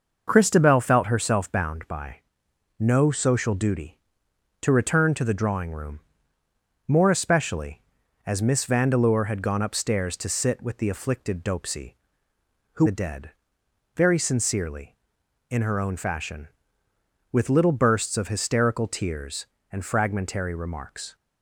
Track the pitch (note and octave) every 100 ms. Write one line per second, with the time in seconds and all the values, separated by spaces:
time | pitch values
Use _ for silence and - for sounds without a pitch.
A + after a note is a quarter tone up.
0 | _ _ - A3 G3+ F3+ D3+ C3 - B2
1 | G2+ A#2 - G#2+ F#2 G2+ D#2+ D#2 - D#2
2 | C#2 - _ _ _ _ _ _ A2 B2+
3 | D3+ C#3 C3+ B2 - G2 G#2+ F#2+ D2+ _
4 | _ _ _ _ _ _ - B2+ A#2 E3
5 | D#3+ C#3+ A#2 G2+ G#2+ G2 E2+ D#2 D2+ D2+
6 | _ _ _ _ _ _ _ _ - D3+
7 | F#3+ F3+ - E3 - D#2+ D2 - _ _
8 | _ _ - G2 A2+ C3 - B2 C3 B2+
9 | A#2 A2 G#2 G2+ G2+ G2+ G#2+ - - G#2
10 | F2+ - G2+ - B2+ - A#2 - G#2 F#2
11 | - B2+ - F2+ G2+ F2+ - D2+ B1+ _
12 | _ _ _ _ _ _ _ - D#3+ F#2+
13 | F2 C#2 C#2+ _ _ _ _ _ _ -
14 | F3+ F3 - B2+ - G#2+ E2 D2 C#2 _
15 | _ _ _ _ _ B2 A2 G2+ G2 F#2
16 | G2+ D#2+ - D2+ D2+ _ _ _ _ _
17 | _ _ _ B2 A2+ C#3 F3 C3 A#2+ A2
18 | - - G2 G#2 - A#2 A#2 A2+ A2+ -
19 | F#2 D2+ C#2 - - _ _ G2 - A2+
20 | G#2+ G2+ F#2 G2+ F2+ E2 E2+ D#2+ C2+ -
21 | - _ _ _